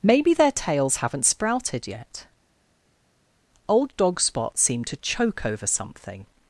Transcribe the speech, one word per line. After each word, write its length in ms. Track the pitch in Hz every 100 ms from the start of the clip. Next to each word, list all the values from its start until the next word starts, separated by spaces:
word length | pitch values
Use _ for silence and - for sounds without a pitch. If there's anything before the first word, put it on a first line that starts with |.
Maybe 300 | 196 262 320
their 180 | 330 294
tails 460 | - - 143 135 -
haven't 300 | 120 143 -
sprouted 580 | - 220 247 - 123
yet." 400 | - 104 - - - _ _ _ _ _ _ _ _ _ _ _ _ _ -
Old 260 | 220 277 -
dog 220 | 185 175
Spot 380 | - - 117 -
seemed 320 | - 240 233
to 100 | -
choke 480 | - - 233 -
over 220 | 110 107 101
something. 600 | - 101 - - 98 98 _